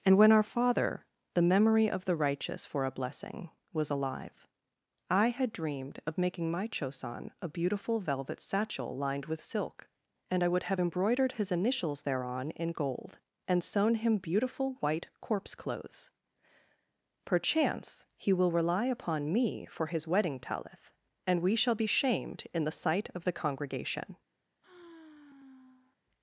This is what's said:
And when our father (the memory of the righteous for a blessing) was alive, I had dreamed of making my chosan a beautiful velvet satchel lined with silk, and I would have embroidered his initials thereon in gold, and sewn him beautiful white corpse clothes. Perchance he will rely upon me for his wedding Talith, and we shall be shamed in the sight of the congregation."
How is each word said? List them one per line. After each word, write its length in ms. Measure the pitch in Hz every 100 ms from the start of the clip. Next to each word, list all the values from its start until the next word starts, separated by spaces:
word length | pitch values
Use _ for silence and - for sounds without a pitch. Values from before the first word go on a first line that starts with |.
And 140 | 196 190
when 140 | 214
our 120 | 220
father 640 | 208 233 247 233 113 - _ _ _
(the 80 | -
memory 480 | 175 190 220 220 220
of 160 | 185
the 100 | 185
righteous 500 | 165 143 143 - -
for 180 | - 143
a 80 | 135
blessing) 600 | 135 127 - - - 160 _ _
was 180 | 160 151
alive, 580 | 143 135 139 - _ _ _ _ _ _ _ _
I 200 | 185 233
had 240 | 233 254
dreamed 480 | - 160 139 135 - -
of 100 | 156
making 320 | 180 - 165
my 180 | 170 226
chosan 640 | - 135 - 123 120 - _
a 60 | 151
beautiful 520 | 170 175 202 - 226
velvet 400 | 170 135 131 143
satchel 580 | - 196 220 - 127 127
lined 300 | 139 139 143
with 140 | 160
silk, 460 | - 220 - - - _ _ _ _
and 140 | 185
I 40 | 175
would 160 | 180
have 180 | - 185
embroidered 540 | 175 180 196 247 262
his 180 | - 196
initials 520 | 170 208 254 165 143
thereon 480 | - 131 123 127 139
in 200 | - 170
gold, 480 | 165 139 - - - _ _ -
and 160 | 180
sewn 320 | - 202 214 226
him 220 | 226 214
beautiful 600 | 170 185 254 - 269 254
white 280 | 147 156 - _
corpse 340 | - 208 -
clothes. 580 | - 139 113 - - - _ _ _ _ _ _ _ _ _ _ _ -
Perchance 800 | 175 - 311 254 - - - - _
he 160 | -
will 200 | 180 180
rely 340 | 170 165 180 247
upon 480 | 247 - 156 147
me 320 | 202 233 117 -
for 180 | - 156
his 200 | 165 156
wedding 320 | 185 185 131
Talith, 520 | - - - - - _ _ _ -
and 140 | 175
we 140 | 180 220
shall 200 | - 220
be 100 | 214
shamed 580 | - 269 170 123 - -
in 100 | 170
the 160 | 151 -
sight 300 | 170 180 -
of 120 | 180 180
the 80 |
congregation." 840 | - 156 135 139 127 - - - 175 _ _ _ _ 359 359 339 330 320 302 294 277 269 262 254 254 254 _ _ _